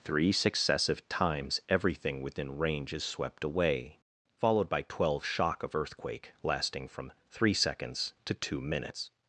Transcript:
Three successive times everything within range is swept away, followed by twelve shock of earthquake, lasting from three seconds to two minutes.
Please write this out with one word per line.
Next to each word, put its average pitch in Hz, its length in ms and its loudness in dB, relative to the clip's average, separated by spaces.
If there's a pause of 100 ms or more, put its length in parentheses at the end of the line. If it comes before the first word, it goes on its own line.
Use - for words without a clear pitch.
Three 78 280 4
successive - 760 2
times 76 600 0
everything 78 540 2
within 69 340 -6
range 76 340 0
is 78 120 -6
swept - 400 -6
away, 76 560 0 (400)
followed 110 280 4
by 73 200 0
twelve 73 360 0
shock - 380 0
of 69 140 -6
earthquake, - 680 -6
lasting 69 460 -2
from 65 240 -12 (180)
three 107 240 4
seconds - 600 -2 (100)
to - 80 -4
two - 300 -4
minutes. - 480 -4 (180)